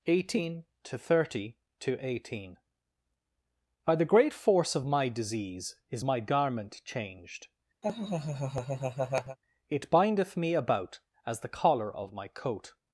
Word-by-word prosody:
Eighteen 170 -1 +1 0.2
to - - -7
thirty 135 -10 +1 0.2
to 130 - -1
eighteen 115 -7 -6 1.3
By 160 - +6
the 165 -1 +2
great 240 - +8
force 175 -6 +4
of 160 -5 0
my 140 -1 +2
disease 105 -6 -5
is 125 -1 -5
my 130 -2 +1
garment 120 -3 0
changed: 95 -4 -9 2.2
it 145 -1 -3
bindeth 195 +3 +5
me 170 -1 +1
about 150 -8 0 0.3
as - - -4
the - - -7
collar 105 -1 +2
of 100 -1 -8
my 100 -1 -9
coat. - - -7
135 Hz, 120 wpm, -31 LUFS, 105-165 Hz, 2.2 s, great